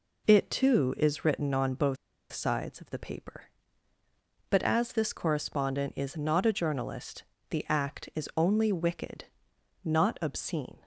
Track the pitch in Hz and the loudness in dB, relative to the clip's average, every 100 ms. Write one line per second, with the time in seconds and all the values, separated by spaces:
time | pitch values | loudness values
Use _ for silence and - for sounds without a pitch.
0 | _ _ - 214 - - 269 226 127 - | _ _ 6 6 4 0 4 4 2 2
1 | 151 147 160 - 143 135 135 131 143 131 | 2 2 0 0 0 0 0 2 0 0
2 | _ _ _ - - 120 - - 160 127 | _ _ _ -6 -2 -2 -4 -12 -10 -10
3 | - - - - - _ _ _ _ _ | -8 -8 -10 -18 -20 _ _ _ _ _
4 | _ _ _ _ _ - - 220 240 - | _ _ _ _ _ 2 2 0 0 -2
5 | 220 - 165 151 - 147 135 135 139 - | -2 -2 0 0 -2 -2 -2 0 -4 -4
6 | 139 160 151 165 220 202 165 139 117 113 | -6 -4 0 2 2 0 -2 -2 -4 -8
7 | - - _ _ _ 185 - 151 143 - | -10 -16 _ _ _ -6 -2 -2 -2 -8
8 | - - - - 170 214 220 180 170 - | -8 -8 -4 0 2 2 2 2 -2 -2
9 | - - - _ _ _ _ _ 165 160 | -10 -10 -16 _ _ _ _ _ 0 2
10 | 196 - 156 - - 165 127 - | 2 2 -4 -4 -6 -6 -6 -14